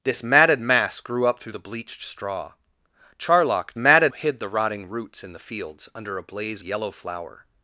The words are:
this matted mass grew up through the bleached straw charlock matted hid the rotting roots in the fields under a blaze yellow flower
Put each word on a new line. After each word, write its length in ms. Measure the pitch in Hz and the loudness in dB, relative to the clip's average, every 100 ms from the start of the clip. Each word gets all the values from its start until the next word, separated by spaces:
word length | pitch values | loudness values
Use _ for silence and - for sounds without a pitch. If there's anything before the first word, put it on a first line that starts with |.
this 200 | - 120 | -2 -4
matted 360 | 117 139 165 135 | 4 6 6 4
mass 400 | 120 123 101 - | 2 2 2 -6
grew 280 | - 123 120 | -6 0 0
up 120 | 120 | 0
through 140 | 117 | -10
the 80 | 104 | -14
bleached 440 | 98 113 - - | -12 -12 -12 -16
straw 500 | - - 101 95 80 _ _ _ _ _ _ _ | -16 -10 -6 -6 -8 _ _ _ _ _ _ _
charlock 600 | - 175 151 98 - 117 | 4 4 6 0 -2 2
matted 360 | 131 156 160 | 6 6 6
hid 280 | - 151 123 | 0 -6 -4
the 80 | 104 | -4
rotting 420 | 110 110 104 92 | -2 -2 -4 -8
roots 360 | 113 110 - | -10 -10 -14
in 80 | 95 | -16
the 80 | 85 | -16
fields 480 | - 107 82 76 - | -14 -10 -10 -12 -18
under 240 | 117 101 95 | -14 -8 -8
a 60 | |
blaze 400 | 85 101 110 104 | -8 -8 -8 -8
yellow 260 | 90 104 107 | -6 -6 -6
flower 560 | - 92 87 85 - _ _ | -8 -10 -10 -12 -18 _ _